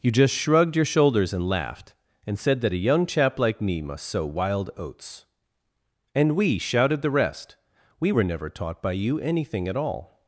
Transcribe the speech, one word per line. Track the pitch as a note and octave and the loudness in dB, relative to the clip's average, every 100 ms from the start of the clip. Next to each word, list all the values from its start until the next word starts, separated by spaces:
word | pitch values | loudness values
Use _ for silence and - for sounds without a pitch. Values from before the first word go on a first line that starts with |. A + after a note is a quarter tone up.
You | B2+ | 2
just | A2+ C3+ | 4 4
shrugged | - - D#3 E3+ | 2 2 4 4
your | D#3+ | 2
shoulders | D3+ D#3 C#3+ A2+ F#2 | 2 4 4 4 0
and | F#2 F2+ | 0 0
laughed, | F#2 B1+ - - _ _ _ | -2 -4 -10 -18 _ _ _
and | - G#2 | -8 -2
said | C#3+ C3 | 0 0
that | A2+ | 0
a | F2+ | 0
young | G#2 D#3 | 0 2
chap | F3 D#3 C3+ - | 0 0 0 2
like | A#2 G#2+ | -2 0
me | G2+ E2+ | -2 -2
must | D2 C#2+ | -4 -10
sow | - G2 | -6 -4
wild | D2+ D#2 F#2+ G2 F#2+ | -4 -2 -2 -2 -4
oats." | - D#2+ - - - _ _ _ _ _ _ _ _ _ | -8 -12 -12 -20 -20 _ _ _ _ _ _ _ _ _
"And | C#3 D3+ | 0 2
we," | D#3 G#3 G2 | 2 0 0
shouted | - A#2+ C3+ D3 | 0 2 2 0
the | D3 | 0
rest | C#3 F2+ - - _ _ _ _ _ | 0 0 -4 -20 _ _ _ _ _
"we | F#3 | 0
were | C#3+ | 2
never | F#2 D#2+ D#2 | 2 -2 -6
taught | - E2 E2 | -6 -8 -4
by | G2 | -4
you | F#2+ G#2+ D3+ | -2 -2 -2
anything | D3 E3+ D3 G#2 F2+ | -2 -4 -2 -4 -4
at | A2 | -4
all." | D3+ - F2 _ | -6 -8 -12 _